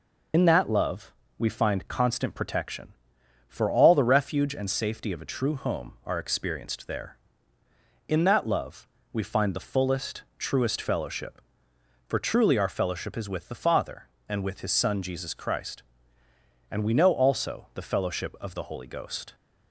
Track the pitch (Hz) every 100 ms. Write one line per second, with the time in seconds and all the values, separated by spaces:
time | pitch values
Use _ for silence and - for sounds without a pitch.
0 | _ _ _ 165 180 165 - 107 76 95
1 | - _ _ _ 113 - 110 95 - -
2 | 123 - 113 - 104 90 - - - -
3 | _ _ _ _ _ - 107 107 151 160
4 | 120 135 - 143 143 - 101 - 110 113
5 | 110 80 76 - 139 143 131 82 58 -
6 | - 87 - - 87 78 55 - - 71
7 | 52 - _ _ _ _ _ _ _ _
8 | - 156 180 202 113 92 67 - - _
9 | _ 113 98 110 104 87 - 131 131 135
10 | - - - _ - 135 120 - - 90
11 | 76 - - _ _ _ _ _ _ _
12 | _ 113 - 233 214 113 98 - 92 90
13 | 104 113 98 92 - 117 165 160 98 -
14 | - _ - 104 95 - 95 - 113 101
15 | 90 85 85 - - 85 - - _ _
16 | _ _ _ _ _ _ _ 101 107 120
17 | 185 - 131 131 - 55 - - - 104
18 | 92 - 92 - 98 90 80 73 64 71
19 | 53 - - _ _ _ _